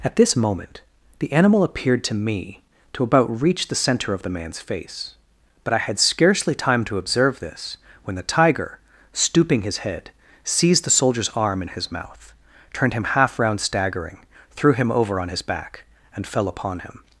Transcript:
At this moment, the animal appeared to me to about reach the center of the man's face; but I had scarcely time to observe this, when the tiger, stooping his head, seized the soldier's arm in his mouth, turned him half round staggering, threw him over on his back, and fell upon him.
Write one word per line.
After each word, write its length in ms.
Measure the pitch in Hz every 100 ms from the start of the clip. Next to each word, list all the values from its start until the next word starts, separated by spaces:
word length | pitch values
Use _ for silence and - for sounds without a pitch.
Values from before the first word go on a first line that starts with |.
At 120 | -
this 200 | - 233
moment, 460 | 127 107 90 87 - _ _ _ _
the 120 | -
animal 320 | 147 202 214
appeared 400 | 175 - 131 123
to 100 | -
me 480 | 107 107 101 92 98 _ _ _
to 100 | -
about 380 | 123 139 117 113
reach 260 | 156 175 -
the 80 |
center 400 | - - 123 -
of 80 | 95
the 80 | 92
man's 280 | 90 82 -
face; 540 | - 92 - - - - _ _ _ _
but 120 | -
I 20 | 113
had 220 | - 101
scarcely 560 | - - 165 202 -
time 280 | 147 139 123
to 120 | 110 98
observe 420 | 90 117 135 123
this, 380 | 82 - - - - -
when 120 | -
the 80 | 92
tiger, 560 | - - 165 135 90 - _ _ _
stooping 480 | - - 165 165 131
his 180 | 101 -
head, 240 | 107 82 - _ _ _
seized 420 | - - 170 175
the 120 | - -
soldier's 320 | 131 120 101
arm 260 | 113 107 95
in 60 | 85
his 240 | - -
mouth, 420 | 87 - - - _ _ - _
turned 220 | - 127
him 180 | 120 101
half 240 | 139 131 -
round 240 | 113 104
staggering, 640 | - 101 95 92 82 - _ - -
threw 240 | - 147
him 180 | 123 120
over 280 | 120 107 95
on 100 | 90
his 140 | 87
back, 420 | - 87 - - - _ _
and 100 | -
fell 220 | 98 120 98
upon 320 | - 101 90
him. 220 | - - _ _